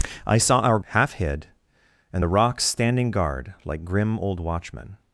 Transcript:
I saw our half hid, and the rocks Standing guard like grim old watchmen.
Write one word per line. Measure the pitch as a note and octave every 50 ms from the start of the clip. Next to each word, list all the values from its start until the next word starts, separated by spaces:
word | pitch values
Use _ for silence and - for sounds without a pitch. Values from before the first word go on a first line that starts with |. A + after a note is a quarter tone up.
| - - - - -
I | G#2+ G#2+
saw | A2+ - - B2+ B2
our | A#2 B2+ A2+ G#2+ -
half | - - G#2+ C3 - -
hid, | - F#2 D2+ C#2+ D2+ - - _ _ _ _ _ _ _ _ _ _ _ _
and | - F#2
the | F2+
rocks | E2 F2+ G2+ A2+ A#2+ B2 - -
Standing | - - - A#2 A#2 B2 B2+ B2 A#2+
guard | G#2 G#2 F2 D2 C#2 C2 B1+ - F#2+ _ _
like | - D2+ D#2+ E2
grim | F2 F#2 G2+ G#2+ A2 A2 G2+
old | F2+ G2 F#2+ F2
watchmen. | E2 E2 E2 E2+ - - - - - F2 G2+ _ _ _